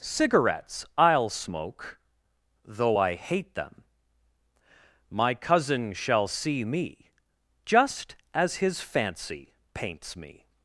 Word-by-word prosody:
Cigarettes 310 0 +2
I'll 165 -9 +6
smoke, 80 -4 -8 0.7
though 110 0 +1
I 95 -3 +2
hate 180 - -5
them. - - -9 1.3
My 120 +2 +1
cousin 135 - +1
shall 100 +2 +1
see 140 +3 -2
me 155 +11 -5 0.6
just 245 +4 +3 0.2
as 175 +2 +1
his 190 -2 0
fancy 85 -9 -5 0.2
paints - - -8
me." - - -18
125 Hz, 100 wpm, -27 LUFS, 105-175 Hz, 1.3 s, I'll